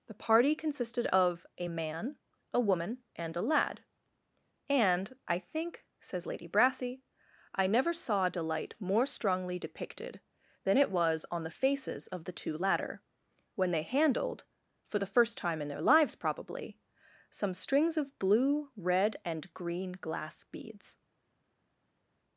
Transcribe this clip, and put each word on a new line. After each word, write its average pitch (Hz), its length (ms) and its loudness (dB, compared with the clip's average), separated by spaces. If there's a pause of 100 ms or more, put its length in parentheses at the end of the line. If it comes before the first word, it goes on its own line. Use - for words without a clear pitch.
"The 208 60 -12
party 247 420 4
consisted 262 520 -2
of 180 380 2 (120)
a 175 100 -4
man, 165 520 -4 (360)
a 247 60 4
woman, 202 440 2 (120)
and 165 200 -4
a 175 60 0
lad; 269 420 0 (840)
and, 196 460 2 (140)
I 175 100 0
think," 330 460 -6 (160)
says - 280 -6
Lady - 220 -8
Brassey, 247 540 0 (540)
"I 190 100 2
never 254 260 4
saw 196 360 0
delight 160 500 -4
more 202 280 2
strongly 185 520 -2
depicted - 600 -8 (420)
than 196 160 4
it 269 140 4
was 165 400 2
on 170 100 -2
the 160 80 -6
faces 262 580 -2
of - 180 -6
the 180 60 -6
two 156 240 -4
latter, 175 460 -2 (540)
when 185 160 0
they 160 100 0
handled, 254 600 0 (400)
for - 160 -2
the 190 120 -4
first 233 240 2
time 165 240 -2
in 147 80 -4
their 147 140 -6
lives 269 320 4
probably, - 640 -6 (540)
some 190 200 -2
strings 302 460 2
of 277 220 -4
blue, 269 560 2
red, 185 480 2
and 165 280 -6
green 180 480 -4
glass 156 440 -6
beads. - 560 -12 (1400)